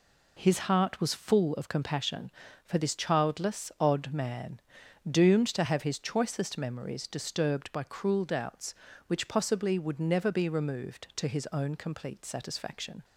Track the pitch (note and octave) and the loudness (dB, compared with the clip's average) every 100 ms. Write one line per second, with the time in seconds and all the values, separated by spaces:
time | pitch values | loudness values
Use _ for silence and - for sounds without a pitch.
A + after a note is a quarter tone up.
0 | _ _ _ - F#3 F3+ - F#3 F#3+ - | _ _ _ 2 2 4 2 4 4 0
1 | D#3 - - G#3+ E3 D3 - D3+ C#3 C#3+ | -2 -2 4 4 4 -2 -2 -2 0 -2
2 | - - C3 - - - _ E3 D3+ - | -2 -6 -12 -16 -20 -20 _ 0 0 -2
3 | - D#3+ D#3 D3+ F#3+ G#3+ - - D3+ C#3+ | 2 4 4 2 -4 -4 -12 2 4 4
4 | C#3 D3+ B2 A#2+ B2+ C3 _ - - - | 0 -4 -4 -6 -10 -12 _ -20 -20 -12
5 | E3 D#3 F3+ G#3 A#3+ - E3 D3+ D3 C#3 | 0 6 8 8 4 0 0 0 0 -4
6 | - A3 A#3 - F#3+ - C3 B2 C3 C3 | -2 -2 -2 -2 -6 -4 -6 -6 -8 -8
7 | - D3 - - D3+ C#3 - D3 C#3 - | -8 -8 -4 0 2 0 -4 -8 -8 -4
8 | G3 G3 F3 D3 A#2+ - - - - - | 0 0 0 -4 -4 -8 -14 -14 -20 -20
9 | _ F3 - A3 - G#3 G3 F#3+ D#3 D3 | _ -4 0 -2 0 0 0 -2 -2 -2
10 | D#3+ F3+ G#3 F#3 F3 D#3 D3 B2+ B2+ - | 0 2 2 0 0 0 -2 -4 -8 -12
11 | - - D3 C#3+ - D3+ C#3+ D3+ E3 D#3 | -14 -6 -4 -4 -4 -2 -2 -4 -8 -8
12 | C#3 C#3 - B2 - - - - - - | -10 -12 -10 -8 -8 -8 -10 -10 -12 -12
13 | - | -18